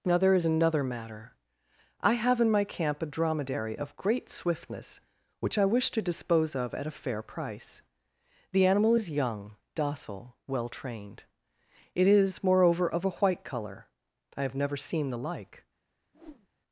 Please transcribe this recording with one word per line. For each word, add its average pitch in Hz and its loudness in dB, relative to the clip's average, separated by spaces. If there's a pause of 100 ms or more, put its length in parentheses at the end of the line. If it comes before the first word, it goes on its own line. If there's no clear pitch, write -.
Now 175 2
there 190 6
is 170 4
another 160 4
matter; 113 -8 (640)
I 214 4
have 240 2
in 226 4
my 208 2
camp 160 -2
a - -2
dromedary 139 -2
of - -8
great 240 -2
swiftness - -6 (400)
which - 0
I 202 6
wish 226 2
to 220 0
dispose 165 0
of 123 -4
at 143 -6
a - -10
fair 110 -4
price; 120 -10 (720)
the 185 4
animal 208 4
is 220 0
young, 113 -2 (180)
docile, 127 -6
well 120 -4
trained; 104 -10 (720)
it 185 4
is 196 4
moreover 180 4
of 175 -2
a 185 -2
white 190 0
color; 101 -8 (500)
I 143 -2
have 123 -2
never 139 -2
seen 147 -4
the 123 -6
like. 127 -10 (1080)